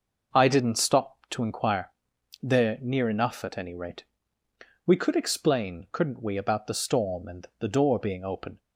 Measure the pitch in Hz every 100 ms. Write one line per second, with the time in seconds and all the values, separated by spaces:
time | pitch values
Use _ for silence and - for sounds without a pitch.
0 | _ _ _ 135 131 139 120 113 - 135
1 | - _ _ - 113 - 117 98 87 _
2 | _ _ _ - 131 127 113 110 123 131
3 | 120 107 117 - 95 - 90 87 87 -
4 | _ _ _ _ _ _ - _ - 185
5 | - 311 - - 160 131 98 85 92 -
6 | 156 117 110 98 98 107 - - - 131
7 | 98 90 87 90 - _ 113 135 143 113
8 | 107 92 95 92 - 101 _